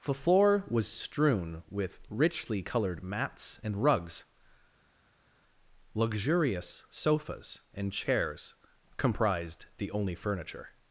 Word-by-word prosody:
The 140 - -1
floor 195 +7 +5
was 110 -2 +3
strewn 105 - +1
with 100 -1 -4
richly 115 - 0
colored 95 -4 -2
mats 95 +2 -3
and 105 -2 -3
rugs. 100 - +2 1.7
Luxurious 115 - 0
sofas 150 0 -1
and 100 -1 -4
chairs - - 0 0.4
comprised 85 -6 0
the - - -5
only 100 -4 -2
furniture. 95 -3 -5
105 Hz, 100 wpm, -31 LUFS, 95-145 Hz, 1.7 s, floor